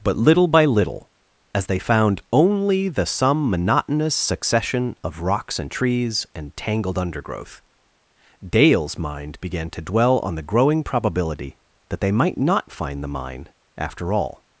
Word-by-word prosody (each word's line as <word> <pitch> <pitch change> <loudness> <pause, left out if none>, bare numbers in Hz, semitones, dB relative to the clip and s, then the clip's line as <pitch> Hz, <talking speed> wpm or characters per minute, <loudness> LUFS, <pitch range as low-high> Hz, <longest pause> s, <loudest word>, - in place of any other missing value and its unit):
But - - 0
little 165 +9 +6
by 160 -1 +6
little, 110 -10 0 0.4
as 100 -2 -2
they 95 - 0
found 105 -1 +2
only 195 +2 +3
the 170 - -1
some 140 +2 +1
monotonous 145 - +1
succession 125 +1 0
of 80 +1 -8
rocks 95 +4 -2
and - - -7
trees 125 -3 -1
and 75 -4 -12
tangled 105 -4 -3
undergrowth, 85 -5 -7 0.9
Dale's 80 +2 +4
mind 75 -2 -8
began 85 -3 -6
to 85 - -10
dwell 115 +9 +3
on 95 -3 -5
the 80 - -6
growing 130 - +2
probability 85 - -3 0.3
that - - -7
they 100 - +1
might 105 - +1
not - - 0
find 70 0 -7
the - - -7
mine 65 -2 -9 0.3
after - - -6
all. - - -3
105 Hz, 150 wpm, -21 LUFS, 80-130 Hz, 0.9 s, little